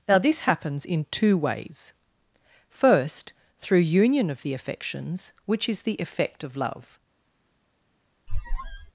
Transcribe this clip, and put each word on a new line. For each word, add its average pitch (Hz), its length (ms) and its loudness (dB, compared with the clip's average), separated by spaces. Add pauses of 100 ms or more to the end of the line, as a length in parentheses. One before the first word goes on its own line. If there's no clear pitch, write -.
Now 196 100 6
this 277 240 2
happens 143 440 -2
in 160 260 -2
two 208 260 4
ways: 131 560 -6 (760)
first, 160 640 2 (260)
through 185 200 4
union 196 500 4
of 135 120 -8
the 139 120 -4
affections, - 800 -10 (120)
which 214 240 -2
is 208 140 -4
the 214 120 -2
effect - 480 -4
of 135 140 -12
love. 123 420 -8 (2000)